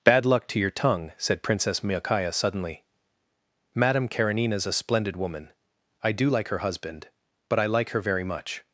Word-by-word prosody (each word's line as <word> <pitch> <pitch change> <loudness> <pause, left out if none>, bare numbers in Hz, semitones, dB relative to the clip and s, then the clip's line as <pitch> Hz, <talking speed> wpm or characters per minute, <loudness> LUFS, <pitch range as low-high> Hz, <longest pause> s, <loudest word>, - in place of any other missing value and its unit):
"Bad 125 +1 +8
luck 125 -3 +4
to 110 - -1
your 95 -1 +2
tongue!" 85 -4 0
said - - 0
Princess - - +1
Myakaya 95 -1 -1
suddenly. 95 -6 -2 0.9
"Madame 125 +1 +3
Karenina's 110 -2 +1
a 95 - -2
splendid 110 -5 0
woman. 80 -5 -6 0.5
I 110 - +2
do 130 +7 +2
like 115 -7 +1
her - - -2
husband, 80 -5 -6 0.4
but - - +2
I 105 - +3
like 115 +2 +1
her 115 - 0
very 95 -3 0
much." 90 -2 -6
105 Hz, 170 wpm, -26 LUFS, 95-115 Hz, 0.9 s, Bad